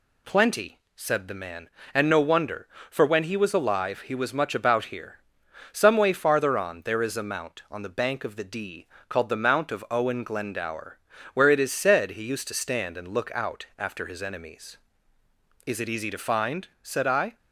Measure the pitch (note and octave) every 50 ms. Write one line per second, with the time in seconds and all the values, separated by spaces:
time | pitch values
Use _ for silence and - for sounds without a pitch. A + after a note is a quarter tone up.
0 | _ _ _ _ _ - - F#3+ A3 A#3 - - F#2+ E2 - _ _ _ _ -
1 | - - A#2+ G#2 F#2+ F#2+ G2+ F#2+ F#2 F2+ E2+ E2+ E2 _ _ - - - - C3+
2 | D3 D#3 D#3+ D#3 C#3+ D3 E3 E3 E3 - E2 - - _ - - - - - -
3 | D#3 C#3 D#3+ D#3+ D#3+ D#3+ F#3+ G3+ G3+ G3 G3+ F#3+ C#3 A2 G2+ F#2+ F#2 F#2+ G2 -
4 | - - C3 B2+ B2+ A2+ A#2 C#3 D3 - - A#2+ G#2+ B2 A#2 A2 - - - F2+
5 | D#2+ - - _ _ _ _ _ _ _ _ - - - - - - G#3+ A3+ A3
6 | G#3 G3 F3+ - - D#3+ D3+ D3+ C#3+ C#3+ C3 G#2+ F#2 F2 E2+ E2+ E2 A2 A2 A2+
7 | A#2 A2 G2 A2+ G#2 G#2 G2+ F2+ E2 E2 _ - - _ - G#2 G2+ G2 F#2 -
8 | B2 C3 C#3 C3+ - A#2+ G#2 G#2+ G#2 F#2 F#2+ A#2 G#2+ F#2+ E2+ D#2+ - _ - -
9 | _ _ - B2 A#2+ G#2+ A#2 G#2+ A2 A#2+ C3+ D#3 D#3+ - A2+ G2 - - A#2+ A#2+
10 | B2 B2+ B2 B2 A2+ - A2 G#2 G#2 G2+ F#2 F#2 E2+ E2 D#2+ D#2 - - - _
11 | _ _ - - - - _ C3 C#3 C#3+ D3 C#3 C3+ B2 - - - F#3+ G#3 D#3
12 | G#2 F#2 - G#2 A2 A#2 C3+ C3 - - - - - - B2+ A#2+ G2 F2 E2+ F2
13 | F2 F2+ G2+ A#2+ A2 - - A#2+ A2+ F#2 - - - _ _ - G2+ F#2 - -
14 | F2+ F2 F2+ E2+ G2 G2 G2 E2+ E2 D#2+ E2 _ - - - _ _ _ _ _
15 | _ _ _ _ _ _ _ _ _ _ _ _ _ C#3+ A#2+ G#2 A#2 A2+ A2+ A2
16 | G#2+ G#2+ G2 F#2 - - A#2 A2 G#2+ A#2 D3 F3+ - _ _ _ _ - - C#3+
17 | C3 C3+ B2+ C#3 E3+ A3+ - _ _ _